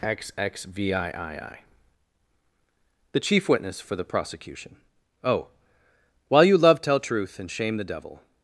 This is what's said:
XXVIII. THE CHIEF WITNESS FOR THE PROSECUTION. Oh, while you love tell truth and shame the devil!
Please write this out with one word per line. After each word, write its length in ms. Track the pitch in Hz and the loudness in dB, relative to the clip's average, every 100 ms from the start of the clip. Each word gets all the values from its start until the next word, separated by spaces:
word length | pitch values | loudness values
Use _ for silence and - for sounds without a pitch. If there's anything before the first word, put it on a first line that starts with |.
XXVIII. 1600 | 107 110 - - 101 - 95 92 98 92 87 - 80 76 - - _ _ _ _ _ _ _ _ _ _ _ _ _ _ _ | -4 -6 -8 -6 -6 -6 -12 -6 -2 -2 -4 -8 -10 -10 -14 -18 _ _ _ _ _ _ _ _ _ _ _ _ _ _ _
THE 80 | 143 | -6
CHIEF 320 | - 202 - | 2 0 4
WITNESS 320 | 123 95 - | 2 0 -12
FOR 140 | - 92 | -8 -8
THE 80 | |
PROSECUTION. 760 | 87 101 82 82 - 69 - - _ _ _ _ | -4 -4 -4 -12 -14 -16 -16 -20 _ _ _ _
Oh, 240 | 127 101 - _ _ _ _ _ _ _ _ | -2 -2 -2 _ _ _ _ _ _ _ _
while 160 | 143 | 6
you 140 | 180 190 | 8 8
love 240 | 165 156 | 6 6
tell 180 | - 139 | 2 -2
truth 400 | - 113 95 - | 0 -4 -4 -10
and 100 | 92 | -12
shame 280 | - 110 110 | -6 -4 -4
the 80 | |
devil! 360 | 92 82 73 71 _ _ | -6 -8 -10 -18 _ _